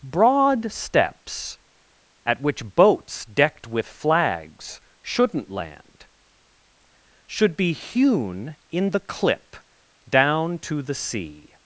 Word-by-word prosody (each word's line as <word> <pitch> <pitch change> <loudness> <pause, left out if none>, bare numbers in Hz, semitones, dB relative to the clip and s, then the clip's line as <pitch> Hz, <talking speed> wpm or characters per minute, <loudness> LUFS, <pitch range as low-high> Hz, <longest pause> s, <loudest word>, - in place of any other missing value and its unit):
Broad 230 - +3
steps, - - -2 0.7
at 120 +3 0
which 145 -3 -2
boats - - +4
decked 140 +3 +1
with 115 -1 -3
flags 150 - -1 0.2
shouldn't 245 +1 -1
land, - - -12 1.2
should 215 -7 +1
be 175 -2 +1
hewn 155 - -1
in 180 +4 -1
the 200 +1 0
clip - - -3 0.5
down 155 +6 +3
to 150 -2 -5
the 140 +1 -6
sea. 80 - -7
155 Hz, 105 wpm, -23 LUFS, 120-195 Hz, 1.2 s, boats